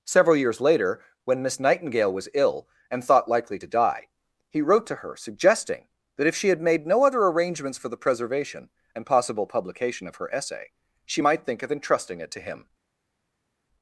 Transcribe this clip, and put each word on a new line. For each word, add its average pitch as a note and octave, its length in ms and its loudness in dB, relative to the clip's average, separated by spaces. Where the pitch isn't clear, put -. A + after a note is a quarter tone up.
Several E3+ 300 6
years A#2+ 240 0
later, B2 440 2
when B2+ 160 0
Miss C3 180 -4
Nightingale C3 520 0
was F#2+ 220 -6
ill, A2 340 0
and B2 160 -6
thought B2+ 240 4
likely A#2 300 -2
to F2+ 100 -12
die, A#2 400 0
he D#3 120 -2
wrote G#3 260 2
to C#3+ 100 -6
her D#2+ 180 -12
suggesting A2+ 720 0
that C#3+ 120 0
if D#3+ 80 0
she G3+ 140 0
had E3 120 2
made E3 260 0
no A3 180 4
other C4 180 2
arrangements E3 540 -2
for - 120 -10
the A2+ 80 -8
preservation A#2+ 760 -4
and A2+ 100 -12
possible A#2+ 400 0
publication G#2 600 -6
of E2 80 -14
her - 180 -8
essay, A#2 380 -8
she - 160 -2
might D3+ 260 0
think A#2 180 -4
of C3 80 -8
entrusting B2+ 480 -2
it D#2+ 140 -14
to - 100 -14
him. C#2+ 280 -14